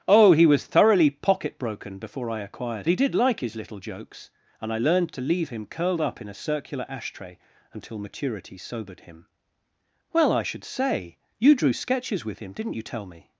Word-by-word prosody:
"Oh, 205 0 +10
he 165 0 +8
was 145 -3 +5
thoroughly 195 -8 +6
pocket 150 +2 -1
broken 105 -5 -7
before 115 +4 -7
I 110 -1 -4
acquired 115 +5 -7
he 175 - +4
did 275 +1 +1
like 250 -2 +3
his 115 -3 -5
little 110 -2 -9
jokes, 95 -1 -12 0.3
and 110 0 -5
I 110 - -1
learned 165 +6 +2
to 125 - -7
leave 165 +2 -1
him 110 -3 -8
curled 175 - -2
up - - -2
in 105 - -10
a 100 - -11
circular 145 +1 -5
ashtray 100 -8 -9 0.3
until 110 - -10
maturity 105 -2 -7
sobered 100 -2 -9
him." 85 -1 -20 0.8
"Well, 330 -1 +4
I - - +1
should - - -6
say! 105 - -3 0.2
You 285 +7 +8
drew - - +2
sketches 250 - -2
with 100 -3 -7
him, 95 -4 -10
didn't 225 - -6
you 110 - -6
tell 110 -2 -8
me?" 85 -3 -18
125 Hz, 195 wpm, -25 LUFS, 105-175 Hz, 0.8 s, Oh